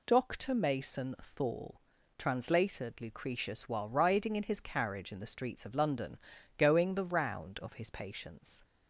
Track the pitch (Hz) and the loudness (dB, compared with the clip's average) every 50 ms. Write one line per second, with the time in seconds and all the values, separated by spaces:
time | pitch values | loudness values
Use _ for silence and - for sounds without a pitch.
0 | _ - 233 254 254 _ - - - - 262 240 180 143 135 135 135 - - 139 | _ 6 6 6 6 _ -6 -6 -2 0 0 2 2 2 0 0 0 -2 -2 -2
1 | 127 131 127 - - - - - 143 120 117 117 - - - - _ _ _ _ | -2 -4 -6 -8 -12 -20 -4 -2 -2 -2 -2 -4 -10 -12 -14 -18 _ _ _ _
2 | _ _ _ - - 143 127 127 120 - 165 175 190 202 - - 131 117 - - | _ _ _ -2 -2 0 0 0 2 4 4 4 4 2 -2 -6 -8 -8 -8 -10
3 | 120 113 - - - 135 123 - - - 107 - - - 120 107 104 104 120 143 | -10 -10 -10 -8 -6 -6 -4 -4 -4 -4 -4 -6 -4 -4 -4 -4 -4 0 2 4
4 | 165 180 196 208 202 220 214 208 208 - 208 - - - - 190 - 107 98 98 | 4 6 4 2 2 0 -2 -2 -2 0 0 0 0 0 -2 0 0 0 -2 -6
5 | 90 - 104 92 101 - - - 131 120 - - - 104 113 143 151 156 139 120 | -6 -8 -8 -8 -6 -6 -6 -4 -4 -4 -4 -6 -8 -4 0 2 2 2 2 -2
6 | 104 - - - - - - - - _ _ - 151 147 156 170 175 185 190 190 | -4 -6 -8 -14 -18 -20 -20 -20 -20 _ _ 4 6 8 8 6 4 4 0 -2
7 | 190 175 175 165 147 120 98 - - 92 101 - - - - - 110 - - - | -2 0 0 0 0 0 -4 -6 -8 -10 -12 -10 -12 -12 -10 -6 -6 -6 -6 -6
8 | 107 95 98 - - - 85 - - - - - - _ _ _ _ | -10 -10 -10 -12 -12 -14 -16 -12 -10 -10 -10 -10 -10 _ _ _ _